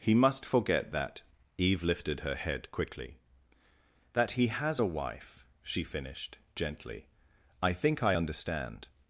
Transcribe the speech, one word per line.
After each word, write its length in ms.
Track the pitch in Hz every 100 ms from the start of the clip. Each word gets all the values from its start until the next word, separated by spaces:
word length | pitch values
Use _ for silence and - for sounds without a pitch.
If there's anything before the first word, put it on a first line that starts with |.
He 120 | 110
must 280 | 113 131 -
forget 480 | - 127 104 80 -
that" 280 | 76 67 - - _ _ -
Eve 240 | 92 95
lifted 380 | 85 85 - 71
her 120 | 76
head 380 | 69 80 67 -
quickly." 480 | - 80 - 60 - _ _ _ _ _ _ _ _ _
that 180 | 120 120
he 160 | 123 120
has 340 | 110 151 139
a 60 |
wife," 600 | 104 78 67 53 - - - _
she 220 | - -
finished, 560 | 80 73 65 - - - _
gently. 520 | - 76 73 - 53 - _ _ _ _ _
"I 120 | 92
think 280 | 90 151 151
I 140 | 110
understand." 760 | 90 80 78 - 78 60 53 - _